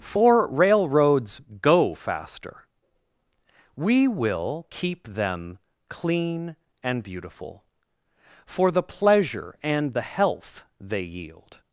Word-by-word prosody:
for 230 +2 +4
railroads 145 - +3 0.2
go - - +5
faster. - - -10 1.1
We 240 - +3
will 160 - -3
keep 180 -5 -6
them 95 -4 -6 0.3
clean 170 -1 -4 0.3
and 125 -2 -3
beautiful, 90 -3 -14 0.8
for 185 0 +1
the 180 0 +1
pleasure 205 -5 +1
and 150 -2 -2
the - - -4
health - - -2 0.2
they 100 0 -5
yield. 85 -2 -15
150 Hz, 95 wpm, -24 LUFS, -, 1.1 s, go